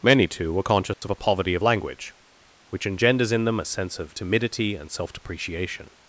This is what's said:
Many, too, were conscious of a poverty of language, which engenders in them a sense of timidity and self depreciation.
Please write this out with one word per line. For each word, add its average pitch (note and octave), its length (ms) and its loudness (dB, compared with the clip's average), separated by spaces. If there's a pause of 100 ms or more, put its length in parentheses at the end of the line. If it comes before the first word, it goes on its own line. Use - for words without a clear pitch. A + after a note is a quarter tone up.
Many, B2 260 6
too, E2 260 -4
were F#2+ 100 0
conscious G2+ 420 0
of G2 60 -6
a G2 60 0
poverty F#2 380 0
of F2 100 0
language, G2+ 520 0 (560)
which - 160 -6
engenders A#2 460 2
in A2+ 140 2
them A2+ 140 2
a - 60 -6
sense - 320 -4
of E2 180 -10
timidity G#2+ 640 -2
and D2+ 160 -12
self - 220 -6
depreciation. E2+ 760 -8 (200)